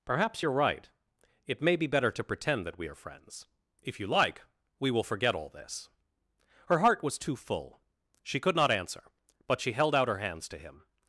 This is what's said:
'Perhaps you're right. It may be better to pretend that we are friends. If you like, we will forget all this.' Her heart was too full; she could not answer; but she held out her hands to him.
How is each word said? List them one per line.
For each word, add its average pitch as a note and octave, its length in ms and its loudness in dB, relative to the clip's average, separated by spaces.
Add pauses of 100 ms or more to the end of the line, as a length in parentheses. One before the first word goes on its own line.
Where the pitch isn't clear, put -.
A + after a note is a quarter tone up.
'Perhaps F3+ 380 0
you're D#3 100 2
right. C3 380 0 (560)
It B2 160 -4
may E3+ 140 4
be D#3+ 120 -2
better B2+ 240 2
to - 120 -6
pretend A2 420 -2
that E2+ 120 -8
we E2+ 100 -6
are C#2+ 80 -10
friends. - 520 -16 (340)
If - 180 -10
you G2+ 80 -6
like, G2+ 360 0 (360)
we C3+ 120 2
will A2+ 120 2
forget A2 320 0
all D#2 140 -6
this.' - 400 -14 (800)
Her E3+ 120 4
heart G#3 260 4
was C#3+ 160 -4
too D3 160 -4
full; - 460 -6 (420)
she - 160 -4
could F3+ 160 2
not D3 160 4
answer; G#2 320 -2 (440)
but B2+ 140 0
she B2 120 -2
held D3 220 2
out C3 120 4
her G#2 100 0
hands F#2 320 -6
to - 80 -12
him. D2+ 260 -18 (260)